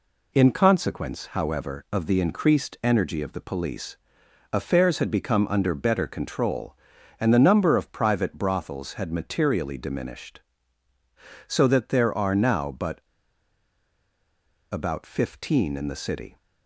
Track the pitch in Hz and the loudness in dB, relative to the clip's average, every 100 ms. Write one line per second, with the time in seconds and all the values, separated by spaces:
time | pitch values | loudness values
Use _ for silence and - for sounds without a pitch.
0 | _ _ _ 135 131 - 190 196 - - | _ _ _ 6 6 6 4 4 0 -4
1 | 67 62 - 95 78 73 71 69 - 104 | -8 -8 -8 -4 -2 -2 -6 -10 -6 -4
2 | 82 92 85 - 156 151 - - 120 117 | 0 0 0 0 2 2 0 -4 0 2
3 | 82 80 73 - - 92 85 53 - - | 0 -4 -6 -10 -6 -4 -4 -6 -12 -16
4 | _ _ _ _ _ 104 - 175 185 160 | _ _ _ _ _ -6 2 2 4 0
5 | 107 98 - 110 104 101 92 73 113 110 | 0 -2 0 0 2 0 0 0 -2 -2
6 | 78 - 69 - 117 65 55 _ _ _ | -4 -6 -8 -4 -4 -4 -10 _ _ _
7 | - _ 113 120 151 208 185 117 - - | -20 _ 2 6 6 6 4 2 -2 -2
8 | 110 101 92 - 95 95 - 69 71 - | 0 0 -4 -2 -2 -2 -4 -10 -10 -8
9 | 90 82 - - 151 101 69 67 73 67 | -6 -6 -6 -2 0 0 -4 -6 -6 -6
10 | 64 60 - - _ _ _ _ _ _ | -8 -12 -18 -20 _ _ _ _ _ _
11 | _ _ - - - - 135 131 - 131 | _ _ -20 -20 -8 2 4 4 2 2
12 | 117 - 98 98 123 92 71 67 85 - | 2 0 0 2 2 0 -4 -6 -6 -6
13 | _ _ _ _ _ _ _ _ _ _ | _ _ _ _ _ _ _ _ _ _
14 | _ _ _ _ _ _ _ 92 85 78 | _ _ _ _ _ _ _ -6 -4 -6
15 | - - 120 - - 147 80 71 73 67 | -6 -4 -4 -6 -2 0 0 -2 -6 -6
16 | - 82 55 _ _ _ | -6 -8 -8 _ _ _